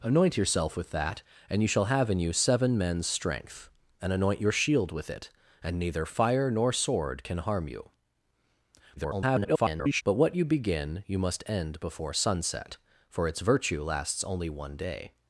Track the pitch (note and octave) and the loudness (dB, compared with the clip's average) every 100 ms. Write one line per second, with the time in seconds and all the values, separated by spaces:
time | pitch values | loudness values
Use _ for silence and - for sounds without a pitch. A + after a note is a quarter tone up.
0 | A#2 D3 F#3 - F#2+ F#2 D#2 - - D#2 | 4 4 4 2 0 2 0 -4 -4 -2
1 | D2+ - - - - G2+ G#2+ A2+ G2+ C3+ | -2 -6 -14 -20 -4 0 2 2 4 2
2 | A#2 F#2 E2+ E2+ - B2 B2+ A#2 F2+ F2 | 4 2 2 2 4 4 4 2 2 0
3 | E2+ - F2+ C#2 - - - _ _ _ | -2 -2 -2 -4 -6 -18 -20 _ _ _
4 | F#2+ F#2+ G2 G2+ G#2 - - C#3+ F2+ D#2+ | -2 2 2 4 2 2 2 2 2 -4
5 | - - - _ _ _ E2+ F2 F2 D#2 | -6 -10 -12 _ _ _ -4 -2 0 -2
6 | D#2 - A2+ C3 C3+ A2 B2 A#2+ - A2 | -2 2 4 4 2 2 2 2 0 0
7 | D2 C2 - F2 F#2+ G2+ D2+ A1+ - _ | 0 -6 -4 -4 0 -2 -2 -8 -12 _
8 | _ _ _ _ _ _ _ - - - | _ _ _ _ _ _ _ -20 -20 -6
9 | D2+ G2 B2+ C3 G2 A#2+ A2 D#2+ C#3+ - | -4 0 2 2 2 2 2 0 0 0
10 | - G2+ D#3+ F3 D#3 D3+ G#2 E2 D2 E2 | 0 2 2 2 0 0 0 0 -2 -6
11 | G#2 F#2+ F#2 - - G#2 D#2 D#2 E2+ - | -4 -2 0 -2 -4 -4 -4 -6 -8 -6
12 | D2+ C#2+ - F2+ E2+ - - - _ _ | -6 -2 0 0 -2 -6 -10 -18 _ _
13 | _ - E2 - F2+ C3+ - D#2 D2+ D2 | _ -4 -2 0 2 2 0 -4 -2 -4
14 | C#2+ - - F#2 E2+ D2 C#2+ C#2+ F#2 D2 | -4 -6 -4 -4 -4 -6 -10 -8 -8 -8
15 | - _ | -12 _